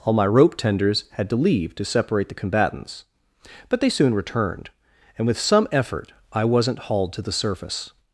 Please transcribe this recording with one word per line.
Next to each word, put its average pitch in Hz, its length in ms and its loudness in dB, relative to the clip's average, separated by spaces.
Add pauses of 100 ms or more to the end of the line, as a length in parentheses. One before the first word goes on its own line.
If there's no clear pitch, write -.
All 113 100 2
my 107 120 4
rope 127 320 6
tenders 101 540 0
had 101 180 -4
to 117 60 0
leave 123 400 0
to 101 100 -6
separate 107 440 -2
the - 60 -12
combatants; - 680 -2 (640)
but 240 120 -2
they 269 80 2
soon 135 260 2
returned, 98 560 -4 (480)
and 113 100 0
with 117 100 0
some - 340 2
effort - 420 -4 (180)
I 110 120 0
wasn't 117 360 2
hauled 95 340 -2
to - 80 -8
the 98 100 -8
surface. - 600 -6 (220)